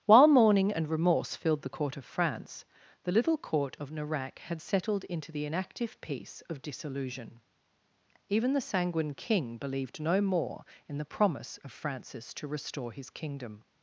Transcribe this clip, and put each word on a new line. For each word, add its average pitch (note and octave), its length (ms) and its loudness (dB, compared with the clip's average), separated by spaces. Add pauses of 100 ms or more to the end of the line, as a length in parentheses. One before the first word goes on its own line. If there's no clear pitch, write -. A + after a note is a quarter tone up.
While B3 200 12
mourning G#3+ 440 6
and D#3+ 180 -2
remorse D#3 460 2
filled D#3 260 0
the C3 80 -4
Court C#3+ 260 -4
of C3+ 100 -12
France, - 600 -4 (380)
the F3+ 80 -2
little B3 260 2
Court C#3+ 420 -2
of C#3 120 -8
Nerac D3+ 480 -6
had D#3+ 220 -6
settled G3 460 -2
into D#3+ 260 -6
the D3 140 -4
inactive F#3 560 -6
peace - 480 -8
of C#3+ 140 -8
disillusion. C3 800 -8 (880)
Even A3+ 240 2
the C#4 80 2
sanguine E3 540 0
King C3 420 -2
believed C3+ 440 -4
no E3+ 200 2
more F3+ 420 0 (240)
in C#3+ 120 -6
the D3 60 -4
promise E3 600 0
of C3 80 -12
Francis - 640 -8
to - 120 -10
restore C#3 460 -6
his C3 160 -12
kingdom. C3 540 -8 (200)